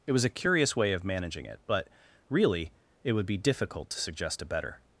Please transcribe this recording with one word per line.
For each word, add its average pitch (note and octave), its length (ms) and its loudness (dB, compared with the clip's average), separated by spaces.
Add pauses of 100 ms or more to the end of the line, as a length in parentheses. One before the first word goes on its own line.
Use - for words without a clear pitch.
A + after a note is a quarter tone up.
It D3 60 -2
was B2+ 140 4
a A#2+ 40 2
curious E3+ 460 2
way G#2 180 2
of F2+ 100 -2
managing F2+ 420 -4
it, G#1+ 220 -14
but, G2+ 200 2 (420)
really, A2+ 420 2 (320)
it B2 100 0
would G#2+ 120 2
be G2+ 120 -2
difficult F#2 540 0
to - 80 -8
suggest E2 420 -6
a - 40 -8
better. D#2 360 -4 (200)